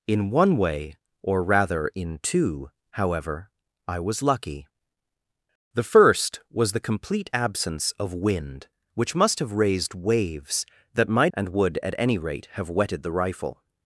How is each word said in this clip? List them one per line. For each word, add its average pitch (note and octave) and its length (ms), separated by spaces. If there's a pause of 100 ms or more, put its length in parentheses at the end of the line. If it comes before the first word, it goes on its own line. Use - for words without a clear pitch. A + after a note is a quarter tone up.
In G#2 240
one E3+ 260
way, D2+ 380 (260)
or F#2+ 220
rather, F2+ 520
in E2 260
two, D#2+ 480 (220)
however, E2 580 (380)
I F2 120
was G2 220
lucky. G2+ 460 (1040)
The A#2+ 100
first - 580 (100)
was A2 200
the A2+ 80
complete F3+ 540
absence G2+ 640
of G2 160
wind E2+ 540 (320)
which A#2 160
must G3 240
have A#2+ 140
raised G2+ 420
waves F2+ 720 (280)
that A2+ 140
might B2+ 260
and G2+ 160
would F#2 340
at - 160
any A#2+ 180
rate D#2 360
have F2 160
wetted F2 340
the E2+ 80
rifle. F2+ 500 (240)